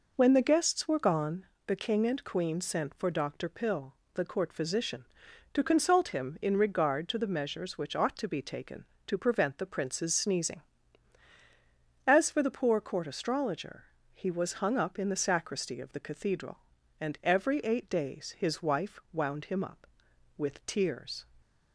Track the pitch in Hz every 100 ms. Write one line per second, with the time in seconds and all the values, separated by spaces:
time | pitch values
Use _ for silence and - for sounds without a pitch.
0 | _ - 254 269 254 311 330 - - 311
1 | 202 160 151 180 - _ - 190 - 214
2 | 226 262 - 185 165 165 - 170 151 -
3 | 180 165 147 - 170 - 233 170 131 _
4 | _ - 180 208 165 - 165 202 - 127
5 | - - - - _ - - 330 - 370
6 | - 143 131 160 196 196 214 180 151 135
7 | 170 226 208 165 143 160 180 - 143 151
8 | 202 - 196 151 - 123 - - - _
9 | - 190 247 226 147 - 190 - 131 -
10 | 165 - 208 180 165 175 _ _ _ _
11 | _ _ - - - _ _ _ _ _
12 | - 294 311 302 269 - 247 214 - 185
13 | 156 - - 269 254 160 - - - _
14 | _ - 190 170 175 - 190 254 170 -
15 | 196 190 - 175 - 139 - 123 131 147
16 | - 151 202 185 131 - _ _ _ _
17 | 156 147 - 190 269 285 220 226 - 180
18 | 139 147 - - 180 151 156 143 202 -
19 | _ 160 143 147 - 190 180 - - _
20 | _ _ _ - 143 - - 208 185 123
21 | - - - - _ _ _